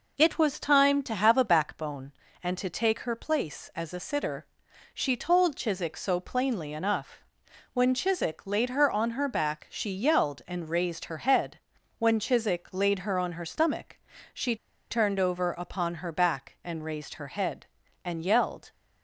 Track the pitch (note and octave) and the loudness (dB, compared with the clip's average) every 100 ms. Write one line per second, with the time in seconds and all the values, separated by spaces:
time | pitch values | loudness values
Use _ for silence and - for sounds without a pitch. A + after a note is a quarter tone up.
0 | _ - D#4+ - D#4 - - C#4 C#4 C#4+ | _ 2 2 4 0 0 2 4 4 2
1 | C4+ G3 G#3+ A#3 C4 E3 - - D3+ C#3+ | -2 2 4 4 6 4 2 -6 -6 -6
2 | C3+ _ _ _ F3+ F3+ F#3 - A#3 A3 | -12 _ _ _ -4 -4 -6 0 0 0
3 | B3 A#3 - D#4 D#3+ - - - E3 F3+ | -4 -6 0 0 0 -8 -10 -8 -6 -6
4 | - C#4+ F3 C#3 - _ _ - - - | -4 -2 -2 -6 -10 _ _ -20 -18 -6
5 | - A#3+ - F4+ F4+ C4 A3+ F#3 E3+ - | -2 -2 4 4 4 2 -4 -2 -4 -4
6 | - F3+ - B3 C4+ G#3+ D3 D3+ F#3+ F3 | -2 -2 0 0 0 -2 -4 -4 -2 -2
7 | C3 - _ _ _ - _ B3 B3+ B3+ | -4 -20 _ _ _ -20 _ 0 2 2
8 | F#4+ F#4 F3 - G3 G3+ B3 C4 C#4+ G#3 | 0 0 -2 -4 -2 0 0 2 2 2
9 | A#3 A#3 C#4+ G3 D3+ D3+ - - G#3+ F#3+ | -2 -2 -2 0 -2 -4 -10 -8 -6 -2
10 | B3+ D#4 D3+ C3+ - F3 D#3+ E3+ F3+ E3 | 2 2 2 -4 -8 -6 -2 0 0 -4
11 | - D#3+ B3+ B3+ C3+ - _ _ _ _ | -8 -4 2 2 0 -10 _ _ _ _
12 | A3+ A3+ - B3 G#3+ F3 - F#3 G3+ G3 | 2 2 2 0 2 -2 -4 -2 0 0
13 | F3+ F#3 F3+ E3 E3 - D#4+ F#3 - - | 0 -2 -2 -4 -8 0 0 0 -8 -20
14 | _ - - - - A3+ _ _ _ A#3+ | _ -20 -20 -8 -4 -4 _ _ _ 0
15 | G#3 G3 F#3 F3+ F3 - F3 F#3+ E3+ E3+ | 2 2 0 2 -2 -2 -6 -2 -2 -2
16 | F3 D#3 F3 C#3 - _ F3 E3 D#3 D3+ | -6 2 2 2 -8 _ -8 -6 -6 -6
17 | D3 - C#3+ - F#3 C3 - _ _ _ | -8 -10 -8 -2 -2 -2 -14 _ _ _
18 | F3 E3 E3+ A3+ F3 E3 - _ _ _ | -6 -4 0 2 0 -6 -16 _ _ _